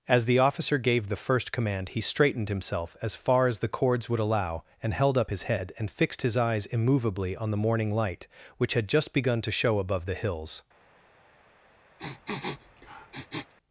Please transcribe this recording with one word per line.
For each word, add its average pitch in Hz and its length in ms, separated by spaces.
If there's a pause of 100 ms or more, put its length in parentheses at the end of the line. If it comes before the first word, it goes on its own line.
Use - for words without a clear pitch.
As 123 180
the 123 140
officer 139 400
gave 120 300
the 101 120
first 127 300
command 101 380
he 113 120
straightened 120 480
himself 95 540
as 113 100
far 127 320
as 120 140
the 113 80
cords 123 420
would 117 100
allow, 101 440 (180)
and 107 140
held 139 200
up 120 160
his 98 140
head 95 340
and 107 140
fixed - 300
his 120 160
eyes 117 300
immovably 113 680
on 107 160
the 104 120
morning 110 300
light, 104 360 (280)
which - 180
had 113 120
just 147 240
begun 120 300
to 104 100
show 113 260
above 95 280
the 90 100
hills. 80 480 (3000)